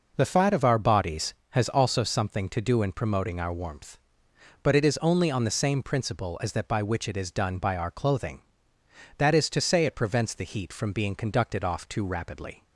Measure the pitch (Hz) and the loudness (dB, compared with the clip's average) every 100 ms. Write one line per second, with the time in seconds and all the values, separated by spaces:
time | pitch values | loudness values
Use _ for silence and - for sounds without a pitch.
0 | _ - 131 180 196 190 127 113 107 104 | _ -2 2 4 4 4 4 4 6 4
1 | 95 78 - - _ 131 113 139 127 - | 2 -4 -8 -10 _ 0 2 2 2 2
2 | 110 - 104 107 95 - 107 120 101 - | 0 -2 -2 -4 -4 -4 0 0 0 -2
3 | 110 98 95 87 87 87 87 76 - - | -2 0 -2 -4 -6 -4 -8 -10 -18 -20
4 | _ _ _ _ - _ 147 143 147 - | _ _ _ _ -20 _ 2 4 4 2
5 | 160 175 170 127 113 - 139 139 - 139 | 2 2 2 2 0 0 0 0 -2 -4
6 | - 90 92 85 107 117 - 110 101 113 | -4 -8 -8 -6 -4 -4 -2 -2 0 -2
7 | - 98 90 - 95 92 101 92 87 - | -2 -6 -4 -2 -2 0 -2 -2 -4 -2
8 | 139 139 85 - _ _ _ _ _ - | -2 0 -4 -12 _ _ _ _ _ -20
9 | - - 143 160 - 151 - 175 151 - | -20 0 4 4 2 -2 2 2 2 0
10 | 110 120 113 - 92 110 87 - 107 101 | 0 0 0 -4 -8 -6 -8 -6 -4 -2
11 | 101 95 113 120 117 95 92 85 - - | -2 -2 -2 0 0 -2 -4 -4 -6 -6
12 | 98 90 85 - - - _ | -4 -6 -8 -12 -12 -14 _